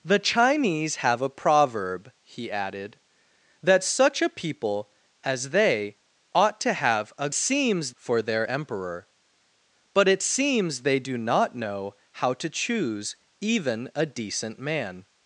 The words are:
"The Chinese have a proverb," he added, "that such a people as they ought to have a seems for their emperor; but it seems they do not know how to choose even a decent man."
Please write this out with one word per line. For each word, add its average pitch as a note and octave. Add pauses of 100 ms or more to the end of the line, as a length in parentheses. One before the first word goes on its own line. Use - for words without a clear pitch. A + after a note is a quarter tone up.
"The F#3+
Chinese A#3
have A#2+
a C3+
proverb," A#2 (120)
he A#2
added, G2 (600)
"that F#3
such C4+
a E4+
people G#2 (340)
as C3
they C3+ (360)
ought G3+
to A3+
have A#2
a C#3+
seems G#3
for A#2
their A2
emperor; G2+ (840)
but G3
it F#3+
seems G#3
they C3+
do B2+
not C3
know G2+ (180)
how C3
to E3
choose A#2+ (240)
even C#3
a D#3
decent A2+
man." A#2+ (200)